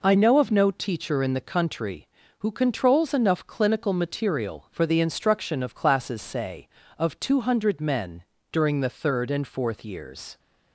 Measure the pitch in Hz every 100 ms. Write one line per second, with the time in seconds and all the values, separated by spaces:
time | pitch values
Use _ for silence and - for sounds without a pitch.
0 | 196 196 214 277 262 208 196 - - 170
1 | - 143 131 131 - 180 170 - 107 82
2 | _ _ _ _ 220 220 254 - 254 285
3 | 330 269 220 185 - - 208 220 208 180
4 | 175 - 214 147 101 78 _ - 165 165
5 | 165 - 214 214 - 139 127 - 156 135
6 | - 113 - 127 98 85 - _ _ -
7 | 160 - - 277 214 240 214 160 151 131
8 | 90 85 - _ _ 160 151 147 131 -
9 | 156 127 120 143 139 - 120 107 110 90
10 | 67 67 - - _ _ _